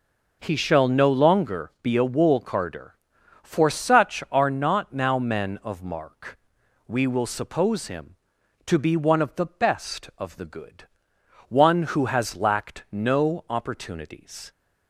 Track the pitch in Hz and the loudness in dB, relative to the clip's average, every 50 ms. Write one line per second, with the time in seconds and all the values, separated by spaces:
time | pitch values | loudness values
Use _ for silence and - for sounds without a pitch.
0 | _ _ _ _ _ _ _ _ - - 160 131 - - 165 143 131 127 127 135 | _ _ _ _ _ _ _ _ -6 -4 -4 -4 2 4 4 4 6 4 4 4
1 | 139 143 135 131 143 160 185 208 165 110 95 85 76 - _ _ - 120 117 117 | 4 4 4 4 4 4 4 4 0 -2 -6 -8 -8 -12 _ _ -4 0 2 2
2 | 127 127 123 143 170 165 139 120 - - - 101 90 82 - 71 65 - _ _ | 0 0 2 2 4 4 4 2 0 -4 -4 -4 -4 -4 -8 -14 -18 -18 _ _
3 | _ _ _ _ _ _ _ _ _ - - - 156 151 - - - - 247 240 | _ _ _ _ _ _ _ _ _ -8 2 2 2 2 2 -2 2 6 6 6
4 | 202 - - - - _ 131 135 139 139 135 135 143 151 185 208 - _ - 135 | 6 4 -4 -12 -10 _ 2 2 2 2 0 0 0 0 0 -2 -4 _ -6 -2
5 | 131 131 131 131 123 117 110 104 101 95 98 101 - 113 98 85 92 90 85 80 | 0 0 0 0 0 0 -2 -2 -2 -4 -6 -8 -8 -10 -10 -8 -8 -8 -8 -8
6 | 78 76 _ _ - - - _ _ _ _ _ _ _ _ _ _ - 107 127 | -10 -14 _ _ -18 -18 -18 _ _ _ _ _ _ _ _ _ _ -6 -2 -2
7 | 135 131 123 127 120 113 - - 120 _ - 156 175 226 226 185 - - 95 82 | -2 0 0 -2 -4 -4 -6 -8 -10 _ -2 -2 0 0 -2 -4 -6 -10 -12 -12
8 | 73 76 - _ _ _ _ _ _ _ _ _ _ - 175 156 123 160 165 165 | -12 -16 -20 _ _ _ _ _ _ _ _ _ _ 0 0 2 2 0 0 2
9 | 147 156 160 160 156 - _ - 175 160 _ _ 233 214 135 - - - - - | 2 2 2 2 2 -2 _ -6 -6 -6 _ _ 0 0 0 -2 -6 -12 -12 -12
10 | - - _ _ 101 87 - - 90 80 - 82 73 - _ - - _ _ _ | -14 -18 _ _ -10 -10 -10 -14 -14 -12 -12 -16 -16 -16 _ -20 -20 _ _ _
11 | _ _ _ _ _ _ _ - - _ 110 131 147 165 170 175 165 - - 151 | _ _ _ _ _ _ _ -20 -16 _ 0 2 4 4 4 2 -2 -2 -2 -2
12 | 135 117 131 127 113 - - 90 101 107 104 104 - - _ - - _ - 104 | -2 0 -2 -2 -2 -4 -6 -2 0 0 0 0 -4 -10 _ -20 -18 _ -8 -4
13 | 107 123 135 143 151 156 170 175 _ - 117 117 _ - 117 - - - 90 82 | -2 0 0 2 0 0 -2 -6 _ -6 -6 -6 _ -8 -12 -10 -12 -12 -12 -12
14 | 76 - - - _ - - - - - _ _ _ _ _ _ _ | -12 -14 -16 -20 _ -20 -20 -20 -20 -20 _ _ _ _ _ _ _